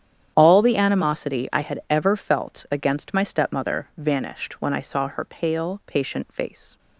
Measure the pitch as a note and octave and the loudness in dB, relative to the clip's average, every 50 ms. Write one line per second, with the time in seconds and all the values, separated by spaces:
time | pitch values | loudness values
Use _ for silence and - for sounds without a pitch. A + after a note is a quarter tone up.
0 | _ _ _ _ _ _ _ D#3 D#3 E3 F3+ G3+ G#3+ B3 A3+ G3+ G3+ G3+ G3+ F#3+ | _ _ _ _ _ _ _ 6 8 8 8 8 6 4 2 4 2 2 2 2
1 | D#3+ D3+ D#3 - - C#3+ C#3 A#2+ B2+ - - C#3+ D3 - D3 - - _ D3+ D3+ | 2 0 -2 -2 -4 -4 -4 -4 -4 -4 -6 -8 -6 -8 -8 -10 -2 _ -2 2
2 | D#3 F#3+ G#3 G3+ - _ D3+ B2 - - _ - - - D3 C#3+ - C#3 C#3 D3 | 2 0 0 0 0 _ 0 0 0 -8 _ -18 -8 -6 -6 -2 0 -2 -2 -2
3 | - - - F#3+ G3+ - - - C#3+ - - C#3 B2+ - - D2+ - _ _ - | -6 -4 -2 -2 -2 0 0 -2 -2 0 -2 -4 -2 -2 -4 -4 -6 _ _ -4
4 | D3 D3+ C#3+ C3+ A#2+ D2+ - - - - - _ - C#3+ C#3+ C#3+ C#3 - - C#3 | -2 -2 -2 -2 -4 -6 -10 -12 -12 -14 -10 _ -4 -4 -4 -4 -6 -4 -4 -4
5 | C3+ C#3+ - - - _ - - - D#3+ D#3+ D#3+ E3 F3 G3 G#3 _ - - C#3+ | -4 -2 -6 -8 -10 _ -8 -4 -2 -2 -2 -2 -4 -4 -6 -10 _ -4 -2 -2
6 | C3+ - - C3+ - _ _ - - - - - - - - _ _ _ _ | -2 -2 -6 -8 -8 _ _ -8 -8 -8 -10 -16 -20 -20 -20 _ _ _ _